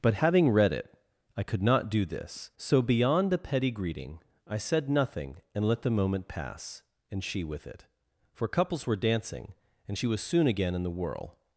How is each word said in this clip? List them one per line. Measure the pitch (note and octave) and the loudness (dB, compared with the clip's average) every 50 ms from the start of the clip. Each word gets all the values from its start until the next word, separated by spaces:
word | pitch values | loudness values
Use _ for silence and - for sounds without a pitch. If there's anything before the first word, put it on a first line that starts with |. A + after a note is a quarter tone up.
But | - A#2 | 4 2
having | G#2 G2 D#3 E3+ F3 F#3 E3+ C3+ | 2 4 2 4 6 6 6 6
read | G#2 G#2+ G#2 F#2 | 6 6 6 4
it, | D2 A#1 - - _ _ _ _ _ _ _ _ _ | 2 -2 -6 -10 _ _ _ _ _ _ _ _ _
I | - | -8
could | G2 - - F#2 | -4 -4 -2 0
not | F#2+ A#2 C3 B2+ - A2 | 2 4 2 2 0 0
do | G2+ A2 G2 | 0 0 0
this; | D#2+ - - - - - - - - _ | 0 -4 -8 -8 -10 -14 -16 -16 -18 _
so, | _ - - D3+ C3 | _ -2 2 2 2
beyond | B2 A2+ B2 A#2 A#2+ B2+ D3+ F3 G3 G3 | 4 4 2 2 4 2 2 2 2 0
a | F#3 F3 | -2 -2
petty | - - C#3+ C3 B2+ C3 | -2 -2 -2 0 0 0
greeting, | A#2 G#2 F#2 E2+ D#2 D2 C2 C2 D#2 E2 _ _ _ _ _ | -2 -2 -4 -4 -4 -6 -10 -12 -14 -16 _ _ _ _ _
I | - G#2+ G#2 | -8 -6 -6
said | - - D#3+ D#3 C#3 C3+ | -2 0 0 0 0 2
nothing | C#3+ D3 C3+ - - - C#2+ C#2 D#2 F2 _ _ _ | 2 2 2 0 -2 -8 -8 -8 -10 -16 _ _ _
and | G#2 G#2 | 0 2
let | G#2+ A#2 - | 2 2 2
the | - B2 | 0 0
moment | A2+ G#2 G2 F#2+ G2 F#2+ F#2 - | 2 4 2 2 0 -2 -4 -8
pass, | - - C#2+ B1 - - - - - - _ _ _ _ _ _ | -10 -8 -8 -8 -10 -12 -14 -16 -16 -18 _ _ _ _ _ _
and | G#2 F#2+ F#2 | -8 -8 -6
she | - - G2+ E2+ | -6 -6 -6 -6
with | D2+ D2+ D2 - | -6 -8 -10 -10
it; | B1+ A1+ - - _ _ _ _ _ _ _ _ _ | -14 -16 -16 -20 _ _ _ _ _ _ _ _ _
for | _ - A#2+ G#2+ | _ -6 -4 -2
couples | - E3+ F3+ - F3 D3 - | 0 0 0 0 -2 -6 -2
were | B2+ A2 | -2 -2
dancing | F#2+ G#2 A2 A2+ A2 - - - A#1+ - - - _ _ _ _ _ _ - | 2 2 2 2 0 -2 -6 -12 -12 -12 -14 -18 _ _ _ _ _ _ -8
and | G2+ | -6
she | - - | -2 0
was | A#2 A2 G#2 | 0 0 -2
soon | - - - E3+ D#3+ | -2 0 2 4 4
again | C3+ G2+ G2 F#2+ F2+ F2+ | 4 2 2 0 0 0
in | F2+ F2+ | -2 -2
the | F2+ | -4
whirl. | E2+ F2+ F2+ D#2 B1 - - - - _ _ _ _ | -4 -4 -4 -4 -4 -8 -10 -12 -16 _ _ _ _